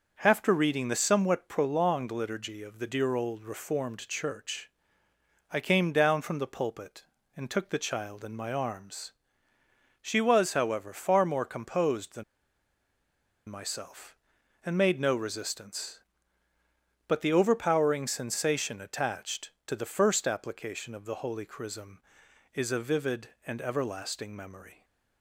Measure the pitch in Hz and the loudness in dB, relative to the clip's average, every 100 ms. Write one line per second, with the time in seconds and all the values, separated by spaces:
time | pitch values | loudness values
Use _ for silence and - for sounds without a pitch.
0 | _ - 202 214 - 170 151 139 123 120 | _ 4 4 6 4 4 4 2 0 0
1 | - 202 185 175 _ - 139 151 180 156 | 4 4 4 0 _ 0 2 4 2 2
2 | 123 117 110 110 110 107 104 110 117 131 | -2 -4 -4 -4 -8 -10 -14 -8 -4 0
3 | 131 123 120 113 110 113 - 147 131 110 | 2 2 -2 -4 -10 -12 -4 -2 -2 -8
4 | - - 151 107 - - - _ _ _ | -8 -6 -4 -6 -10 -10 -12 _ _ _
5 | _ _ _ _ _ 147 - 185 175 151 | _ _ _ _ _ -6 2 4 4 6
6 | 151 156 - 156 135 - 120 - 95 - | 6 4 -2 -4 -4 -2 -4 -4 -14 -16
7 | _ _ _ - 135 196 185 147 - 117 | _ _ _ -14 -4 -4 -2 -4 -2 -4
8 | 104 104 107 110 113 135 127 98 98 - | -6 -12 -12 -8 -4 -2 -2 -4 -12 -16
9 | - _ _ _ _ _ _ _ _ _ | -16 _ _ _ _ _ _ _ _ _
10 | - 220 226 226 180 143 117 110 98 - | -2 2 6 6 6 2 0 -2 -6 -6
11 | - 190 180 139 123 123 113 180 165 117 | 4 4 4 0 -4 -6 -4 2 2 2
12 | - - 110 _ _ _ _ _ _ _ | -4 -14 -16 _ _ _ _ _ _ _
13 | _ _ _ _ 107 101 92 - 95 - | _ _ _ _ -14 -10 -8 -8 -10 -16
14 | - _ _ _ _ _ - 175 196 147 | -20 _ _ _ _ _ -4 4 4 4
15 | 139 123 110 107 107 - 101 - - - | 2 2 -2 -6 -8 -8 -10 -10 -10 -14
16 | _ _ _ _ _ _ _ _ _ _ | _ _ _ _ _ _ _ _ _ _
17 | - 151 151 165 196 226 175 160 147 147 | -2 0 4 4 6 2 4 4 4 2
18 | 135 - 120 - 156 147 - 104 98 - | -2 -4 -4 0 0 0 -2 -6 -10 -2
19 | 131 95 - - - _ - 117 117 - | -2 -2 -8 -10 -10 _ -8 -6 -4 2
20 | 208 190 131 107 - - 113 101 - 110 | 4 4 0 -2 -6 -8 -10 -10 -10 -12
21 | 104 110 127 113 104 - 110 104 101 95 | -8 -6 -4 -6 -10 -10 -10 -10 -14 -20
22 | _ _ - _ _ - 120 123 120 156 | _ _ -20 _ _ -4 0 -2 0 0
23 | 139 120 113 _ - 117 123 131 123 95 | 0 -4 -8 _ -8 -6 -2 -2 -2 -6
24 | 98 - 104 101 95 92 95 - _ _ | -8 -8 -10 -12 -14 -16 -20 -20 _ _
25 | _ _ | _ _